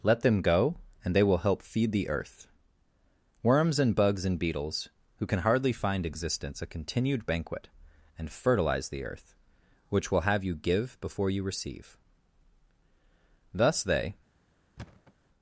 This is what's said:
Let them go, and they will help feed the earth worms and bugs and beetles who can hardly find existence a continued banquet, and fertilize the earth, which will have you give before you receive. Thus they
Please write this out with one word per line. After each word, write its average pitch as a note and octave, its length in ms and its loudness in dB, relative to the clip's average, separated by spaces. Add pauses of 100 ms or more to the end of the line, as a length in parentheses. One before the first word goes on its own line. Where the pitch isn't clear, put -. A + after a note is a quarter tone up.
Let A2 180 4
them A2 200 4
go, F#2+ 360 4 (280)
and F2+ 100 -2
they G2 80 6
will F#2+ 160 4
help F#2+ 220 2
feed A2 300 -2
the G2+ 180 -2
earth - 380 -6 (960)
worms D3 360 2
and A#2+ 160 2
bugs G2+ 280 2
and F#2 140 0
beetles D#2 500 -4 (300)
who G#2+ 80 -4
can G2 140 0
hardly B2 340 2
find G2 320 -2
existence D#2 560 -6
a E2+ 60 -8
continued A#2+ 580 -4
banquet, - 440 -4 (480)
and D#2+ 140 -8
fertilize D#2 580 0
the C#2 140 -8
earth, - 320 -12 (540)
which G2+ 220 0
will F2+ 100 4
have G2+ 220 0
you F#2 120 -2
give F2+ 460 -2
before G2 280 -2
you G2 140 -2
receive. - 540 -10 (1600)
Thus A#2 300 2
they D2 320 -2 (1300)